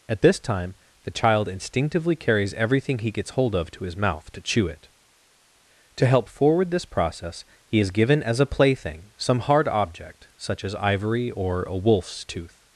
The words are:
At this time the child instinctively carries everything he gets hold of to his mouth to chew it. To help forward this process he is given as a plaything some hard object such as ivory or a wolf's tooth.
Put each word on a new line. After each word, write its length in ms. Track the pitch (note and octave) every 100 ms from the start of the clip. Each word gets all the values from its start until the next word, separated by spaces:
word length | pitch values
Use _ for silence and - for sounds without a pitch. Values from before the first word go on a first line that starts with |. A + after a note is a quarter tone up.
| -
At 140 | A2
this 180 | D#3+ G3
time 360 | - G2 F2+ - _ _
the 80 | -
child 360 | - A#2 G#2+ F#2+
instinctively 680 | F#2 - B2+ D3+ F3+ E3
carries 380 | D#3+ - G#2+ G2
everything 460 | - A2+ C3+ - B2+
he 120 | A2
gets 200 | G#2 -
hold 240 | - B2+
of 160 | G2 E2
to 140 | -
his 120 | F#2 F2
mouth 340 | G2+ D#2 -
to 80 | -
chew 260 | - A#2+ F2
it. 220 | - - _ _ _ _ _ _ _ _ _ _
To 100 | -
help 240 | B2+ B2+ A2+
forward 420 | - D3 E3 F3+
this 140 | -
process 580 | - - E2 - F2 - - _
he 140 | _ A2
is 140 | G2
given 300 | F#2+ A2+ D3+
as 180 | A2+ A#2
a 60 | C#3
plaything 680 | - C#3 C3 - D#2+ F2 _
some 220 | - B2
hard 280 | A2+ D3 A#2+
object 640 | G#2+ F#2+ E2+ F2 - - _
such 260 | - G2
as 120 | G2 G2+
ivory 560 | G2+ G2+ G#2+ A#2+ A#2+
or 320 | G2 F#2 F2+
a 120 | - F#2+
wolf's 500 | G#2 G#2 - -
tooth. 400 | - F#2+ E2+ _ _